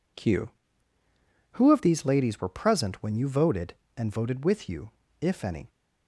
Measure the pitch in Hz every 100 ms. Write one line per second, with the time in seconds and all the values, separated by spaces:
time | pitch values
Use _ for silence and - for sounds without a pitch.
0 | _ - 120 90 110 _ _ _ _ _
1 | _ _ _ _ _ - 269 302 175 160
2 | 135 139 123 104 92 - 214 220 95 -
3 | 107 107 139 135 160 98 87 - _ -
4 | 113 110 117 131 151 208 - 113 110 _
5 | _ _ 165 185 104 78 - _ _ _